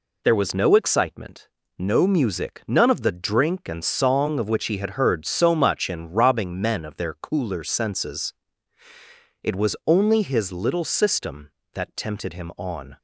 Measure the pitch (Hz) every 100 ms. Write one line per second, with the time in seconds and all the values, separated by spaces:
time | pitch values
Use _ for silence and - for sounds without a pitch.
0 | _ _ 127 110 98 95 113 208 - -
1 | 87 - - - - _ _ - 95 117
2 | 190 190 120 87 69 - - 131 247 180
3 | 107 90 95 107 151 185 - 82 - -
4 | 131 135 147 151 104 110 - 98 98 90
5 | 127 85 - - 170 165 123 78 - 85
6 | 82 92 127 120 92 90 110 104 78 -
7 | 85 - - 156 117 90 80 - 110 98
8 | 78 71 - _ _ _ _ _ - -
9 | - - _ _ - 95 104 - - 175
10 | 208 220 147 127 92 90 110 170 160 -
11 | 208 - 87 71 73 _ _ - 90 -
12 | 110 104 95 87 85 - 92 80 67 62